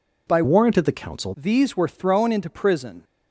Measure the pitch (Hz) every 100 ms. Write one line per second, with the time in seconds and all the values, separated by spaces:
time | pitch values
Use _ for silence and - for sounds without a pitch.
0 | _ _ - 170 135 185 233 185 147 -
1 | - 73 95 95 151 240 277 - 165 -
2 | 185 196 233 220 170 - 202 165 123 87
3 | _ _ _